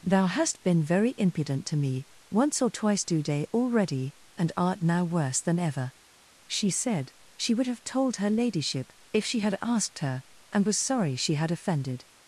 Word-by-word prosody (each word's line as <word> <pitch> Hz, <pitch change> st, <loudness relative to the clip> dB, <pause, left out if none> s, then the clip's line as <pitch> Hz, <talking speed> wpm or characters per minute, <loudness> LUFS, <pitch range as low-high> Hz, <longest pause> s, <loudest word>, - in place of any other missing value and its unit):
Thou 190 Hz, 0 st, +4 dB
hast 315 Hz, -, +1 dB
been 175 Hz, -3 st, +4 dB
very 190 Hz, -, +3 dB
impudent 155 Hz, -, 0 dB
to 160 Hz, -, -1 dB
me 135 Hz, -1 st, -2 dB, 0.2 s
once 270 Hz, +7 st, +3 dB
or 245 Hz, -, +4 dB
twice 210 Hz, -4 st, +1 dB
to 165 Hz, -3 st, +1 dB
day 150 Hz, 0 st, -2 dB
already, 200 Hz, -, +1 dB, 0.2 s
and 170 Hz, -5 st, 0 dB
art 185 Hz, +2 st, +1 dB
now 170 Hz, +2 st, +3 dB
worse 165 Hz, -7 st, +1 dB
than 175 Hz, -1 st, +1 dB
ever. 135 Hz, -7 st, -3 dB, 0.5 s
She 205 Hz, -, +1 dB
said, 175 Hz, -, -1 dB, 0.2 s
She 235 Hz, -, +2 dB
would 260 Hz, +3 st, +1 dB
have 245 Hz, -2 st, -5 dB
told 260 Hz, -2 st, 0 dB
her 205 Hz, +2 st, 0 dB
ladyship, 190 Hz, -, 0 dB, 0.2 s
if 215 Hz, -2 st, +2 dB
she 240 Hz, -, 0 dB
had 210 Hz, -2 st, 0 dB
asked 225 Hz, -3 st, 0 dB
her; 130 Hz, -3 st, -4 dB, 0.3 s
and 205 Hz, -1 st, +3 dB
was 210 Hz, -2 st, +3 dB
sorry 215 Hz, -, +1 dB
she 155 Hz, +5 st, +1 dB
had 165 Hz, +3 st, 0 dB
offended. 140 Hz, -7 st, -3 dB
180 Hz, 185 wpm, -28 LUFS, 150-215 Hz, 0.5 s, Thou